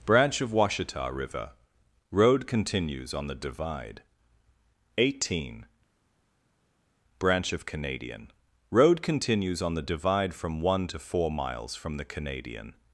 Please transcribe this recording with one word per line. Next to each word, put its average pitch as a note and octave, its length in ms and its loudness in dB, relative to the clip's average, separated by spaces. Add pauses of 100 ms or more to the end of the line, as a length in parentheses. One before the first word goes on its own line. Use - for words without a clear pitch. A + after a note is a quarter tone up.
Branch C3+ 380 4
of B2 100 -4
Washita G2 600 0
River. C2 380 -8 (580)
Road B2 380 6
continues E2 640 -2
on C#2+ 140 -4
the C#2 80 -6
"divide." C2 640 -8 (960)
Eighteen. E2+ 720 0 (1500)
Branch F#2 320 2
of F2 140 -6
Canadian. B1 640 -8 (380)
Road D#3+ 320 8
continues G2+ 600 0
on E2+ 120 0
the D#2+ 80 0
divide F#2 520 0
from D#2+ 280 -4
one F#2 260 2
to E2 100 -10
four E2+ 320 -2
miles B1 460 -6
from D2+ 220 -8
the C#2+ 80 -8
Canadian. B1 680 -10 (220)